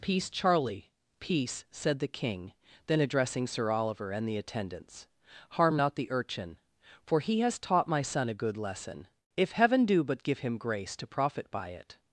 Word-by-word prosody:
"Peace, 190 -2 0
Charlie, 155 - +2 0.3
peace!" 145 -10 -2
said 150 -4 -1
the 145 - -1
king; 95 -10 -5 0.3
then 155 -1 +4
addressing 130 -3 +2
Sir 120 -2 -2
Oliver 110 -2 -1
and 110 +3 -3
the 110 - -2
attendants, 100 -3 -8 0.4
"Harm 165 -2 +5
not 145 0 +2
the 140 - -3
urchin; 110 -9 -4 0.5
for 160 - +3
he 220 +8 +1
has 240 0 +1
taught 175 -2 +3
my 150 -3 +2
son 130 -2 -1
a - - -2
good 110 0 -3
lesson, 100 -3 -8 0.3
if 185 -1 +3
Heaven 240 +3 +6
do 185 -8 +4
but 130 -2 -3
give 140 -2 0
him 120 -2 -3
grace 105 -5 -4
to - - -9
profit - - -2
by 90 -1 -6
it. 90 -2 -16
130 Hz, 185 wpm, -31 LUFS, 110-165 Hz, 0.5 s, Heaven